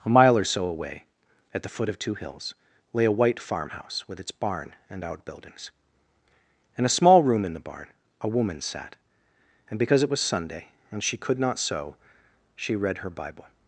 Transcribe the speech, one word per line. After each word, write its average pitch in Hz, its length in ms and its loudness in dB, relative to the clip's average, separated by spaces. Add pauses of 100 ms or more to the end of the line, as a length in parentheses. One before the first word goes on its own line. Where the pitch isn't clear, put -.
A 107 60 -2
mile 127 260 8
or 104 80 2
so 92 220 -2
away, 78 400 -8 (480)
at 101 80 -6
the - 80 -10
foot - 180 -2
of 101 120 -6
two 104 160 -4
hills, 71 400 -12 (360)
lay 117 140 4
a 110 60 6
white 117 280 4
farmhouse - 680 -8
with 101 120 -12
its - 120 -12
barn 92 420 -6 (160)
and 95 160 -10
outbuildings. 82 680 -12 (1040)
In 123 80 0
a 127 100 2
small 180 260 8
room 113 240 2
in 85 80 -4
the 80 60 -8
barn 73 300 -14 (320)
a 110 80 -4
woman 107 320 -2
sat; - 340 -10 (760)
and 110 80 -8
because 127 240 4
it 139 100 0
was 143 100 -2
Sunday, 82 480 -6 (200)
and 104 140 -8
she - 140 -4
could 131 220 -2
not 131 200 -2
sew, 76 380 -6 (580)
she - 220 -4
read 98 220 -2
her 95 100 -10
Bible. 78 400 -12 (180)